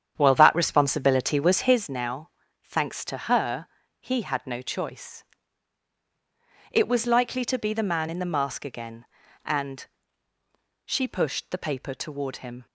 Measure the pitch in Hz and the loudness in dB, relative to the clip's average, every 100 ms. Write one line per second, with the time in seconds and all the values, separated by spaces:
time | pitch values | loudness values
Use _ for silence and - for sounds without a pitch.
0 | _ - 143 127 151 170 160 151 139 147 | _ 2 4 8 8 8 2 2 2 2
1 | 135 131 - 147 156 185 - 247 - 127 | 2 2 2 2 4 2 4 2 2 -4
2 | 120 131 160 _ _ _ _ 160 147 - | -2 -4 -12 _ _ _ _ -2 -2 -6
3 | - 131 - 233 127 131 170 _ _ _ | -8 -8 0 0 2 -4 -8 _ _ _
4 | - 254 147 131 135 123 - - 147 - | -4 -4 -2 -4 -4 -6 -4 -6 -6 -8
5 | - - _ _ _ _ _ _ _ _ | -16 -18 _ _ _ _ _ _ _ _
6 | _ _ _ _ _ _ - - 220 240 | _ _ _ _ _ _ -2 0 2 0
7 | 240 240 247 254 247 247 214 214 202 165 | 4 2 2 -4 -2 -2 -2 -2 -2 -2
8 | 160 170 180 156 139 - 139 120 117 113 | -2 -4 -2 0 -2 -4 -10 -10 -10 -12
9 | 117 _ _ _ - 147 139 135 - _ | -18 _ _ _ -4 -2 -2 -10 -14 _
10 | _ _ _ _ _ _ _ _ - - | _ _ _ _ _ _ _ _ -8 -4
11 | 254 - 151 - _ 180 160 131 - 131 | -2 0 -2 -2 _ -6 -4 -6 -6 -8
12 | - 143 135 - 123 123 123 | -8 -4 -6 -6 -10 -12 -14